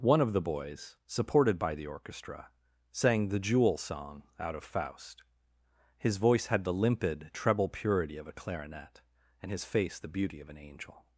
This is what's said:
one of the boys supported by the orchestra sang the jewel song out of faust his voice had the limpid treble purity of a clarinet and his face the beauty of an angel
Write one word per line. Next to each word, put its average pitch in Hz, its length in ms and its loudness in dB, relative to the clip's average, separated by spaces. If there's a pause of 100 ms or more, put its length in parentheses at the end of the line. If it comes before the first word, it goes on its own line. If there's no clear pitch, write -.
one 139 180 6
of 120 140 4
the 98 80 4
boys 73 540 -6 (100)
supported 117 540 2
by 82 160 0
the 76 100 -8
orchestra - 640 -12 (420)
sang 110 360 4
the 98 100 0
jewel 104 400 4
song 73 460 -8 (160)
out 85 160 -4
of 76 80 -8
faust - 580 -6 (760)
his 104 220 0
voice 113 300 4
had 104 160 2
the 90 100 -2
limpid 92 600 0
treble 104 360 2
purity 87 480 0
of 76 100 -10
a 80 60 -14
clarinet 76 680 -10 (400)
and 95 80 -6
his 95 120 -4
face - 360 0
the - 100 -10
beauty 90 320 -2
of 71 100 -14
an 73 80 -14
angel 73 480 -16 (140)